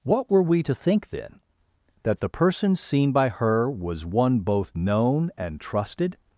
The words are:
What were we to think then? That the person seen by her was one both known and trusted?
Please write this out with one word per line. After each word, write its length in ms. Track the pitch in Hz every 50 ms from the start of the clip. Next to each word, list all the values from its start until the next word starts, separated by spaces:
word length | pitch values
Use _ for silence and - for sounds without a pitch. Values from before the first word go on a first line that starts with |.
| _
What 280 | 127 202 254 247 _
were 120 | 196 190
we 200 | 180 160 170 170
to 120 | 160 - 127
think 360 | - - 170 202 208 - _
then? 300 | - 67 53 - - - _ _ _ _ _ _ _ _ _ _ _ _ _
That 160 | 113 104 -
the 100 | - 95
person 480 | - - 165 185 180 - - 196 190
seen 340 | - - - - 139 143 139
by 160 | 127 139 135
her 420 | 127 - - 117 110 110 113 117 135
was 360 | 143 95 87 87 85 78 82
one 360 | 85 92 117 127 127 127 117
both 340 | 90 107 101 101 95 - _
known 560 | 82 87 101 104 107 117 123 139 156 165 175 -
and 220 | - 90 85 78 76
trusted? 600 | - - - 104 104 - - - 175 180 180 _ _ _ _